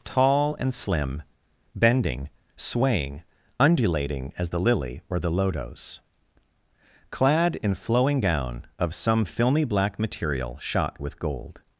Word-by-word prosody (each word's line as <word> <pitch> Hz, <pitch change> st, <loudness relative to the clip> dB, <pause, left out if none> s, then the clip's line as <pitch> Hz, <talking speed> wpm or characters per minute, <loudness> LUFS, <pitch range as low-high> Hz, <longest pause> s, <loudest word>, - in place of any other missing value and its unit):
tall 140 Hz, +3 st, +3 dB
and 130 Hz, 0 st, -1 dB
slim, 75 Hz, -, 0 dB, 0.5 s
bending, 115 Hz, -, +2 dB, 0.3 s
swaying, 85 Hz, -, +1 dB, 0.4 s
undulating 80 Hz, -, +2 dB
as 90 Hz, -1 st, -3 dB
the 85 Hz, -, -2 dB
lily 75 Hz, -, 0 dB
or 90 Hz, -1 st, -1 dB
the 85 Hz, -2 st, -2 dB
lotos. 85 Hz, -9 st, -2 dB, 1.1 s
Clad 160 Hz, +6 st, +3 dB
in 100 Hz, -2 st, +2 dB
flowing 125 Hz, +8 st, +1 dB
gown 70 Hz, -, -1 dB
of 85 Hz, -2 st, -1 dB
some 110 Hz, +1 st, +3 dB
filmy 125 Hz, -, +1 dB
black 100 Hz, -4 st, -1 dB
material 70 Hz, -, -3 dB
shot -, -, -2 dB
with 70 Hz, +2 st, -8 dB
gold. 75 Hz, -6 st, -6 dB
95 Hz, 120 wpm, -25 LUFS, -, 1.1 s, tall